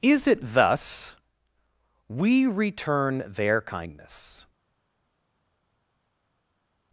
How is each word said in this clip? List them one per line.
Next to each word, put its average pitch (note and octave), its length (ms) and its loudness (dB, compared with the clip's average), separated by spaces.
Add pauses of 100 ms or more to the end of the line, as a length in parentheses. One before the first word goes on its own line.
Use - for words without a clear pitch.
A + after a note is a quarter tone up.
Is C#4 260 4
it B3+ 140 4
thus A#2+ 720 0 (920)
we A#3 380 2
return D3+ 800 -2
their G#2 340 0
kindness? - 840 -14 (2500)